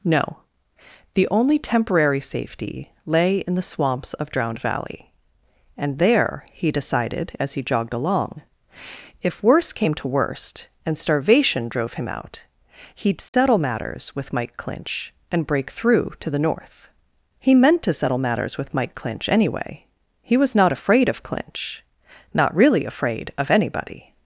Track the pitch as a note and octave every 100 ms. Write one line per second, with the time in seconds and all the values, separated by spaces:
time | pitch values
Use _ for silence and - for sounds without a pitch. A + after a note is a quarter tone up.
0 | F3 D#3 - - _ _ _ _ - -
1 | _ - - G#3 C4 D4+ - A3+ A3+ F3+
2 | D3 C#3 - B2 A#2 - G#2+ - - _
3 | - D#3+ F3 G3 - F3+ - - C#3 B2+
4 | - - D3 C3+ A#2 A2+ A#2 - - -
5 | - _ _ _ _ _ _ - C#3+ C#3
6 | F#3+ A3+ A#2 - - - E3 C#3+ - B2+
7 | A2+ - F3 - C#3 - C3 B2 A#2 A#2+
8 | D3+ F#3+ A2 - _ _ _ - - -
9 | - _ F3+ - G#3 D#4 - - E3+ D3+
10 | C3 C3+ A2 - - - - _ - D#3
11 | - D3+ D3 C4+ C4+ - A#2 B2+ A#2 -
12 | A#2 - - - - _ _ - - -
13 | G3+ F3+ - B3 C4+ G#3+ C#3+ A2+ A1+ -
14 | - - C3+ C3 A#2+ - - - - -
15 | - _ _ E3+ D3 C#3+ C3+ - A#3 G#3+
16 | - - D#3+ C#3+ D#3 - - _ - _
17 | _ _ _ _ C4 C4 C4 E4+ - D3+
18 | C3+ B2+ C3 A2+ G2+ - C3+ C#3 B2 -
19 | B2 A2 - A3+ F3 - - - _ _
20 | _ _ _ B3 C4+ G#3+ F3+ C3 - A#3+
21 | A#3+ - - - - - - - _ _
22 | _ - _ D#3+ C#3+ D#3+ C#4 F#3+ A2+ -
23 | B2+ A2+ - - C#3 G#3 C3 - - -
24 | - _